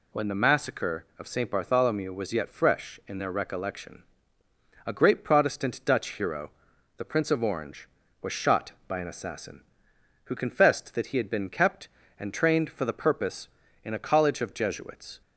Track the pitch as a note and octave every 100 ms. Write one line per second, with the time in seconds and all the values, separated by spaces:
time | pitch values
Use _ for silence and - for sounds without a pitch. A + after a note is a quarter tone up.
0 | _ A2 G#2 G2 B2 C#3+ - - F#2 E2
1 | - - G2+ B2 A#2 G2 F2 B2+ B2+ G#2
2 | F#2+ F#2 F#2+ A2+ - - D#3 - - -
3 | - G2 F#2+ F#2+ F#2 F#2 G2 - - -
4 | _ _ _ _ _ _ _ - - G#2
5 | E3+ A3 - D3 C#3 - C3 - - B2+
6 | - - G2 D2+ D2+ _ _ _ _ _
7 | - D#3 D#3+ C3+ A2+ E2+ D2 - - _
8 | _ _ F#2+ - D3 A2+ - - _ F#2
9 | F2 - F2+ D2+ - D#2 _ _ _ _
10 | _ _ - B2+ B2+ - F3+ - - -
11 | - C3 G#2+ G#2+ F#2+ - D3+ - - _
12 | _ _ G#2 - E3 D#3+ D#3 - A#2 -
13 | D#3 C#3+ F#2+ - - _ _ _ A2 G#2+
14 | - D#3 D3+ C3+ A2 - G#2+ - - -
15 | - - _